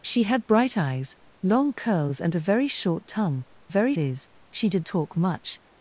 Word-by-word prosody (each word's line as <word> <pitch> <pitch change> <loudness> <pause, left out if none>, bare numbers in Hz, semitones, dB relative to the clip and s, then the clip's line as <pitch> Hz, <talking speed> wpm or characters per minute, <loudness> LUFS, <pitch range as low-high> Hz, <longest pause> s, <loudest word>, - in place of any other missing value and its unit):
She 240 - +3
had 230 +1 0
bright 230 +2 +4
eyes, 135 -6 -1 0.3
long 255 +9 +3
curls, 155 - -1
and 170 -1 0
a - - +2
very 205 - +2
short 180 -11 0
tongue; 155 -12 -2 0.2
very 220 +8 +2
is, 135 -4 -2 0.2
she 220 - +1
did 185 -3 0
talk 170 0 -3
much. 175 0 -1
190 Hz, 175 wpm, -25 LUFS, 155-225 Hz, 0.3 s, bright